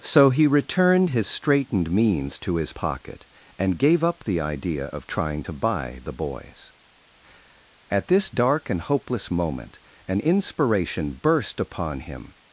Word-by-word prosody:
So 140 -3 +7
he 150 +4 +5
returned 180 +5 +4
his 115 -5 0
straitened 130 - +1
means 90 -9 +1
to 90 - -3
his 80 -2 -2
pocket, - - -6 0.3
and 95 -2 0
gave 165 +3 +4
up 170 -1 -1
the 90 -6 -1
idea 75 -1 -3
of - - -9
trying 75 -1 -3
to - - -8
buy 65 -3 -3
the - - -8
boys. - - -8 1.2
At 100 -1 0
this 190 +1 +3
dark 130 +5 +1
and 90 -4 -1
hopeless 125 -2 -2
moment 80 -8 -3 0.3
an 95 +1 0
inspiration 110 - 0
burst 65 - 0
upon 75 -5 -4
him. - - -12
100 Hz, 150 wpm, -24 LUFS, -, 1.2 s, So